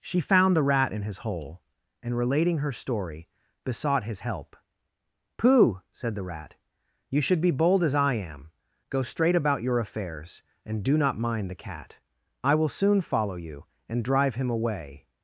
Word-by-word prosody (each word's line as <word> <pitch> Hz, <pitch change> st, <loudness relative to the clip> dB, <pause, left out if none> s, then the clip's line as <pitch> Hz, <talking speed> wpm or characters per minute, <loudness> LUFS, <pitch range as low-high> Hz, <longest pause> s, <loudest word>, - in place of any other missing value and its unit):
She 180 Hz, -, -1 dB
found 185 Hz, +1 st, +5 dB
the 155 Hz, -, +4 dB
Rat 135 Hz, -2 st, +3 dB
in 105 Hz, -1 st, -5 dB
his 100 Hz, -2 st, -6 dB
hole 90 Hz, -, -7 dB, 0.4 s
and 120 Hz, 0 st, -3 dB
relating 150 Hz, +8 st, +2 dB
her 145 Hz, 0 st, -2 dB
story, 90 Hz, -, -5 dB, 0.3 s
besought 135 Hz, +1 st, 0 dB
his 110 Hz, -2 st, -5 dB
help. -, -, -7 dB, 0.8 s
"Pooh!" 225 Hz, -, +5 dB
said 115 Hz, -3 st, -5 dB
the 100 Hz, -, -5 dB
Rat, 80 Hz, -4 st, -10 dB, 0.5 s
"You 145 Hz, -, +1 dB
should 165 Hz, +3 st, +3 dB
be 180 Hz, -1 st, +4 dB
bold 175 Hz, +6 st, +3 dB
as 150 Hz, -3 st, +2 dB
I 140 Hz, -2 st, +3 dB
am; 80 Hz, -7 st, -8 dB, 0.4 s
go 135 Hz, -1 st, 0 dB
straight 165 Hz, +7 st, +1 dB
about 145 Hz, -6 st, +2 dB
your 120 Hz, -1 st, +1 dB
affairs, 90 Hz, -7 st, -7 dB, 0.2 s
and 110 Hz, -2 st, -5 dB
do 145 Hz, +6 st, +3 dB
not 140 Hz, -5 st, +1 dB
mind 115 Hz, -4 st, -2 dB
the 90 Hz, -, -8 dB
Cat. -, -, -12 dB, 0.4 s
I 145 Hz, +2 st, +5 dB
will 155 Hz, -1 st, +2 dB
soon 200 Hz, 0 st, +3 dB
follow 105 Hz, -, -2 dB
you, 80 Hz, -4 st, -11 dB, 0.2 s
and 120 Hz, 0 st, -2 dB
drive 135 Hz, -1 st, +2 dB
him 130 Hz, -1 st, -2 dB
away." 105 Hz, -, -4 dB
120 Hz, 175 wpm, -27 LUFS, 100-145 Hz, 0.8 s, found